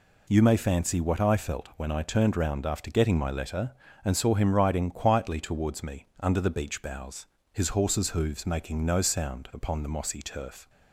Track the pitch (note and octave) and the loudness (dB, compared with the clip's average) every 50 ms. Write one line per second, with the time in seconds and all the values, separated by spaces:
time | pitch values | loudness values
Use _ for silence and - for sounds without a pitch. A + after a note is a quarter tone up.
0 | _ _ _ _ _ - G#2 G#2 A2 A#2 A2+ G#2+ - G#2 F#2 F2 F2 - - F2 | _ _ _ _ _ 4 6 8 8 8 6 4 2 2 2 2 0 0 -2 0
1 | D#2+ E2 E2 F2+ G#2 G#2 G#2+ G#2 - - D2 - - - - - D#2+ D2+ D2+ D2+ | 0 0 0 2 4 2 2 2 0 -4 -8 -8 -8 -14 -10 -8 -4 -2 -2 -2
2 | D#2+ - - A2 A2 G#2+ F2+ E2+ E2 D2+ C#2+ C#2 C2+ D#2 D2+ - - - - A#2 | -4 0 2 2 2 4 2 2 0 0 -2 -2 -2 -4 -4 -4 -8 -2 2 2
3 | A#2 A2 F#2 D#2 C#2 C2+ C2+ C2+ C2+ - - F2+ A2+ B2+ - _ - - - - | 4 4 4 2 2 0 -4 -4 -6 -6 -4 -6 -6 -6 -8 _ -20 -20 -20 -6
4 | - G2+ F#2 - - A#2 A2 G#2 G#2 G2 G2 G2+ G2 F#2+ F#2 F2+ F2+ F2 - - | -2 -2 0 2 2 2 4 4 4 4 4 4 4 4 2 0 -2 -2 -4 2
5 | - A2 A2 A2+ - - D#2+ D#2+ - - E2+ D#2 D#2 D2+ D2 - - D2 C#2 C2+ | 4 4 4 4 2 -2 -6 -6 -4 -6 -4 -4 -4 -4 -4 -6 -10 -10 -10 -12
6 | - _ _ - - F#2 F#2 F#2+ F2+ F#2+ D#2+ - D2 C#2 - - - D2+ C2+ C2+ | -18 _ _ -2 0 2 2 2 2 0 -2 -2 -6 -6 -8 -10 -10 -10 -10 -10
7 | C2 C2+ - - - _ _ _ _ _ _ - F2+ D#2+ - G#2 G2 G2 - A2 | -12 -12 -14 -16 -18 _ _ _ _ _ _ -2 -2 0 2 2 2 2 2 0
8 | F#2+ - - E2+ D#2 D#2 D2 - - F#2 E2+ E2 - - D#2 D#2 D#2+ E2 F2 F#2 | -2 -2 -2 -2 -2 -2 -4 -4 -4 -4 -4 -4 -4 -4 -4 -2 0 0 2 2
9 | F#2 - - F2+ D#2+ C#2 C2 B1+ C2 - - - - - E2 D#2 D2 D2 D#2 D2+ | 0 0 -2 -2 -4 -4 -6 -10 -14 -16 -10 -8 -4 -4 -4 -4 -4 -4 -6 -6
10 | C#2 - - D2 C#2+ - - D2 C2+ C2 - - - _ _ _ _ _ | -6 -6 -8 -8 -12 -10 -10 -10 -12 -12 -14 -18 -20 _ _ _ _ _